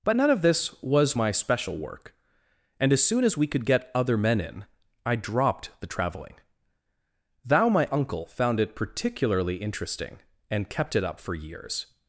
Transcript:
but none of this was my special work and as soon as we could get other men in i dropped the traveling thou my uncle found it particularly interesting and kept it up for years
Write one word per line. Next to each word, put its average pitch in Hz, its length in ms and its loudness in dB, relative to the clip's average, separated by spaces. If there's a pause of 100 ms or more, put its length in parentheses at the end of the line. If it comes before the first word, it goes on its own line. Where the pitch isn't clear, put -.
but 226 120 2
none 269 140 4
of 247 120 4
this - 400 2
was 139 360 2
my 113 160 2
special 95 460 -2
work - 400 -12 (640)
and 135 140 4
as 135 100 4
soon 247 200 2
as 220 120 2
we 147 120 0
could 123 180 -2
get - 300 2
other 123 220 2
men 110 220 2
in 85 260 -8 (400)
i 123 100 0
dropped 113 640 -2
the 98 80 -12
traveling - 480 -6 (1080)
thou 165 260 4
my 175 180 4
uncle 131 380 -2
found 120 340 0
it 104 160 0
particularly 98 840 -2
interesting - 640 -8 (300)
and 104 200 -2
kept - 260 -6
it 98 80 2
up 80 160 -6
for - 180 -8
years - 520 -10 (220)